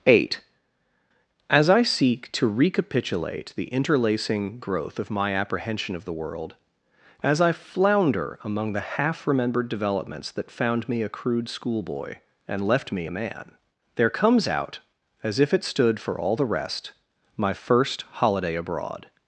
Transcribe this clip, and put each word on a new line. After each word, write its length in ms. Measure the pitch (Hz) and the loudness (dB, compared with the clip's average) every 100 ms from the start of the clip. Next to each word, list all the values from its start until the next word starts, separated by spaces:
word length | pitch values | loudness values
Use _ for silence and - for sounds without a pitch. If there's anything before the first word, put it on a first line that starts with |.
| - | 8
Eight 340 | 110 65 - _ _ _ _ _ _ _ _ _ _ _ | 6 6 -6 _ _ _ _ _ _ _ _ _ _ _
As 220 | 143 156 | 4 6
I 140 | 208 | 4
seek 480 | 233 - 131 117 - | 4 2 2 2 -4
to 160 | - 120 | 0 0
recapitulate 1040 | 104 175 190 180 131 - 90 78 - - | 4 2 2 -2 -4 -2 -4 -4 -6 -8
the 160 | - 90 | -8 -4
interlacing 880 | 131 139 143 113 107 - 107 98 120 | -2 0 2 2 0 0 -2 -2 -6
growth 400 | - 90 - - | -4 -4 -4 -8
of 140 | 104 | -6
my 240 | 101 101 | -2 -2
apprehension 600 | 98 101 92 113 110 - | -2 -2 -4 -4 -6 -6
of 100 | 87 | -8
the 80 | 90 | -6
world, 420 | 82 78 82 80 - _ _ _ _ _ _ | -8 -8 -8 -10 -14 _ _ _ _ _ _
as 180 | 135 151 | 0 4
I 120 | 175 | 2
flounder 880 | 160 - 185 196 208 170 101 73 - | 0 -6 0 2 4 2 0 -4 -8
among 300 | 107 104 110 | -6 -4 -2
the 220 | 101 - | -4 -4
half 320 | - 147 160 - | -2 -2 -2 -2
remembered 420 | 135 123 123 120 | 0 0 -2 -4
developments 640 | 110 101 98 - 80 - | -4 -2 -2 -4 -10 -10
that 180 | - - | -10 -10
found 400 | - 120 117 113 | -4 -2 0 -2
me 140 | 117 | -4
a 60 | 107 | -4
crude 400 | - 127 120 117 | -4 -2 0 -2
schoolboy 680 | - 123 110 85 69 - - _ _ - | -6 -4 -4 -4 -8 -8 -12 _ _ -6
and 180 | 101 | -2
left 260 | 101 131 - | 2 2 0
me 140 | 98 | -6
a 80 | 82 | -4
man, 420 | 90 110 - - _ _ _ _ - | -6 -6 -8 -16 _ _ _ _ 0
there 140 | 113 | 2
comes 360 | - 214 247 135 | 4 4 4 2
out, 320 | 73 69 - _ _ _ _ | -2 -4 -10 _ _ _ _
as 160 | 110 107 | -4 2
if 120 | 139 | 2
it 120 | 190 | 2
stood 340 | - - 120 110 | 0 2 2 2
for 180 | - 85 | -4 -4
all 200 | 87 117 | -2 0
the 100 | 127 | 0
rest, 460 | 85 67 - - _ _ _ _ - | -2 -4 -10 -12 _ _ _ _ -4
my 160 | 101 | -2
first 500 | 95 - 120 135 - | -4 2 4 4 -4
holiday 520 | - - 117 98 90 | -12 0 2 2 0
abroad. 540 | 82 85 80 - - - _ | -4 -4 -6 -6 -10 -14 _